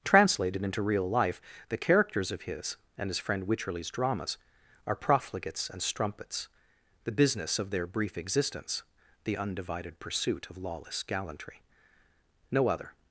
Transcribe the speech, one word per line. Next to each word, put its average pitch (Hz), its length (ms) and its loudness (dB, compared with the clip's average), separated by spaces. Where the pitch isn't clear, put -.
Translated 98 600 6
into 98 180 0
real 101 280 2
life, 101 320 2
the 113 80 -2
characters 165 540 4
of 95 120 -6
his, - 340 -6
and 98 120 -2
his 87 100 -2
friend 98 240 -2
Wycherley's 92 480 -2
dramas, 123 460 -2
are 107 80 0
profligates - 760 0
and 95 120 -8
strumpets, - 680 -4
the 117 80 -4
business 107 480 2
of 101 120 -4
their 87 160 -2
brief 107 300 -2
existence, 92 680 -2
the 104 140 -2
undivided 90 640 -6
pursuit - 500 -4
of 85 80 -14
lawless 87 460 -6
gallantry. 95 580 -8
No 135 180 2
other - 260 -2